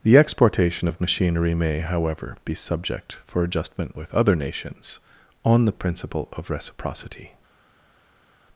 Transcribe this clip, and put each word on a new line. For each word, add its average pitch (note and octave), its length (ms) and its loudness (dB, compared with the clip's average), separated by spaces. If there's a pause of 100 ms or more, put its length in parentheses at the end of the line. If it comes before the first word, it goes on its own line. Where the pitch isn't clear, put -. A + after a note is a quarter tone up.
The A2 140 8
exportation G#2 680 4
of E2+ 160 -2
machinery E2+ 520 0
may, D#2+ 280 -2
however, D#2+ 640 -4
be D#2+ 100 -4
subject - 720 -6
for - 180 -2
adjustment E2 540 -4
with D2+ 180 -10
other G#2 240 4
nations, - 640 -8 (420)
on A#2 220 4
the A2 80 2
principle - 640 -6
of - 140 -10
reciprocity. - 880 -8 (1200)